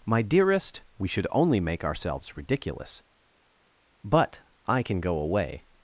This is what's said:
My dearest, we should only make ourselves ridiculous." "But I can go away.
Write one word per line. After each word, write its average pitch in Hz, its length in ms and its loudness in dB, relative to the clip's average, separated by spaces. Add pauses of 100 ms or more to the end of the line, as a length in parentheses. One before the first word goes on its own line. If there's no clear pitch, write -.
My 113 160 2
dearest, 185 600 2 (140)
we 95 100 -2
should - 240 -2
only 143 280 4
make 82 240 0
ourselves 76 540 -4
ridiculous." - 640 -6 (1000)
"But 147 380 2 (260)
I 123 160 2
can 98 180 -2
go 85 180 -2
away. 78 460 -2 (200)